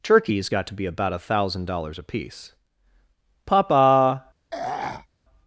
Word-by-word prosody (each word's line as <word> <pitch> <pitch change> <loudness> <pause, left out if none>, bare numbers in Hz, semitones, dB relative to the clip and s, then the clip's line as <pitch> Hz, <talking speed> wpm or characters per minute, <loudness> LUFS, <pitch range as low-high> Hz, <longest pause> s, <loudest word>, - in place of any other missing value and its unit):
Turkeys 215 - +3
got 100 -2 -2
to - - -13
be 100 0 -6
about 95 +1 -3
a 90 - -5
thousand 95 -2 -2
dollars 85 -4 -7
apiece - - -10 0.9
"Papa!" 135 -7 +5
100 Hz, 110 wpm, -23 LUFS, 90-135 Hz, 0.9 s, Papa